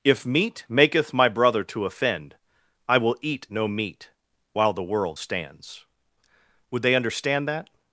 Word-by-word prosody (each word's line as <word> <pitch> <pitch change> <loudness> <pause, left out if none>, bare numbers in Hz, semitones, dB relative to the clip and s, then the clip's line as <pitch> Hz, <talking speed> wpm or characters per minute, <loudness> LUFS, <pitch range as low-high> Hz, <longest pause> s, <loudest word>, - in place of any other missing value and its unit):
"If 140 -2 +4
meat 160 - 0
maketh 150 +5 +4
my 130 -1 +6
brother 120 +1 +3
to - - -6
offend, 75 -2 -3 0.5
I 125 - +7
will 115 -1 +1
eat 150 -3 -5
no 110 +1 -2
meat 105 -3 -6 0.4
while 110 0 +2
the 95 - -6
world 90 -5 -3
stands." - - -8 0.9
Would 125 0 -4
they 125 0 +5
understand 140 +4 0
that? 155 +2 -5
125 Hz, 150 wpm, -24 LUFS, 110-140 Hz, 0.9 s, I